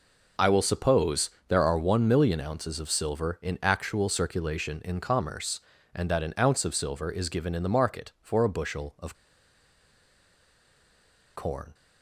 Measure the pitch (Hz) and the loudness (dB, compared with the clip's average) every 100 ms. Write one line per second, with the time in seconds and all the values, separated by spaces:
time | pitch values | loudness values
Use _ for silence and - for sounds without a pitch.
0 | _ _ _ - 95 98 - - - 120 | _ _ _ 2 4 4 4 0 4 4
1 | 85 73 - _ _ 92 78 82 85 110 | 4 -2 -4 _ _ 4 4 2 2 2
2 | 113 131 139 82 73 78 80 78 78 - | 4 4 4 2 -4 -8 -8 -8 -4 -4
3 | 78 73 80 85 87 90 98 98 - 110 | -2 -2 -4 -4 -6 -2 0 0 0 -2
4 | 98 - - 92 80 80 - 76 87 87 | 0 0 -2 -2 -2 -4 -6 -8 -6 -6
5 | - 127 76 - - - _ _ _ - | 0 0 0 -8 -8 -10 _ _ _ -6
6 | 87 85 78 - 127 135 87 - 71 69 | 0 0 0 2 2 2 -2 -2 -4 -4
7 | 78 - 87 87 85 85 87 123 120 - | -6 -4 -2 -2 -2 -2 2 2 2 0
8 | - _ - 107 117 82 73 73 73 _ | -16 _ -2 2 2 0 -6 -6 -10 _
9 | 76 - _ _ _ _ _ _ _ _ | -14 -14 _ _ _ _ _ _ _ _
10 | _ _ _ _ _ _ _ _ _ _ | _ _ _ _ _ _ _ _ _ _
11 | _ _ _ - 85 69 - _ _ _ | _ _ _ -8 -6 -6 -12 _ _ _